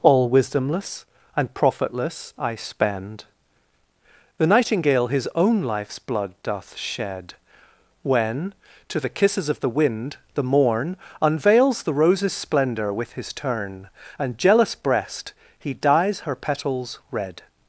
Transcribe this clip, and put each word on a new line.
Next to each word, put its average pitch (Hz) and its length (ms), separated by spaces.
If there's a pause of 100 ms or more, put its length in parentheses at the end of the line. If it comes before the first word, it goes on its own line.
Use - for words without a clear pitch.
All 131 260
wisdomless 135 760 (300)
and - 180
profitless 131 840
I 120 180
spend! 104 720 (1120)
The 160 100
nightingale 165 600
his 123 280
own 202 280
life's 104 360
blood 101 320 (120)
doth 101 320
shed, 95 600 (680)
When, 131 500 (340)
to - 120
the 131 100
kisses 196 400
of 147 120
the 135 80
wind, 123 480 (180)
the 139 80
morn 131 540 (240)
Unveils 208 600
the 160 100
rose's 180 400
splendour 120 580
with 110 220
his - 180
turn 98 560 (300)
And 123 200
jealous 214 380
breast - 580 (240)
he 135 160
dyes 165 460
her 143 160
petals 135 640 (120)
red. 95 300 (260)